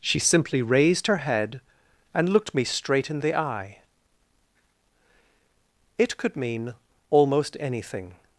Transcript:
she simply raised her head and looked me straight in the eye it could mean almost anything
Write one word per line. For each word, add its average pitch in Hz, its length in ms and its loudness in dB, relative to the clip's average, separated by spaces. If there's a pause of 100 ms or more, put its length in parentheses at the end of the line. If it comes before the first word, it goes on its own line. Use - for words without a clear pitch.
she - 160 -2
simply 143 460 2
raised 139 440 4
her 202 120 2
head 127 420 -2 (540)
and 170 160 0
looked 208 240 2
me 131 100 2
straight - 460 -2
in 151 100 -4
the 151 160 -2
eye 107 420 -6 (2250)
it 240 180 0
could - 220 -4
mean 117 360 -4 (360)
almost 143 500 4
anything 104 540 -8 (240)